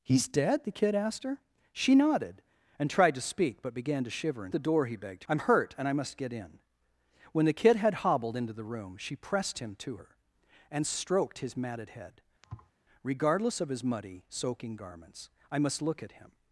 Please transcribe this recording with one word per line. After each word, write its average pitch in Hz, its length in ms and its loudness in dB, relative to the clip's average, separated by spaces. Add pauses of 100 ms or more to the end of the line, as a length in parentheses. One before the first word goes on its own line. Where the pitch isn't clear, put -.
"He's 131 240 2
dead?" 156 360 0
the 208 80 -6
Kid 208 240 0
asked 208 280 -4
her. 269 180 -6 (320)
She - 220 6
nodded 233 460 4 (380)
and 147 100 0
tried 165 260 6
to 127 60 -6
speak, - 400 -2
but 123 120 -8
began 131 300 -2
to 117 60 -4
shiver 127 340 -4
and 92 120 -6
the 165 80 0
door," 151 260 2
he 117 100 -6
begged. 95 320 -12
"I'm 156 120 2
hurt, 208 360 4
and 139 120 -4
I 139 40 0
must 139 260 -6
get 127 140 -6
in." 90 280 -12 (720)
When 156 140 4
the 156 60 4
Kid 233 240 6
had 208 200 2
hobbled 120 400 0
into 117 180 -4
the 110 100 -10
room, 104 320 -10
she - 200 -10
pressed - 420 -4
him 110 180 -10
to 127 200 -8
her - 240 -16 (520)
and 147 160 -2
stroked - 540 -2
his 127 180 -6
matted 120 320 -6
head, - 320 -16 (800)
regardless 156 560 0
of 160 100 -2
his 123 140 -4
muddy, 101 460 -4
soaking 120 480 -6
garments. 90 520 -16 (220)
"I 143 80 -2
must 143 220 0
look 156 220 -4
at 104 100 -16
him. - 200 -20 (180)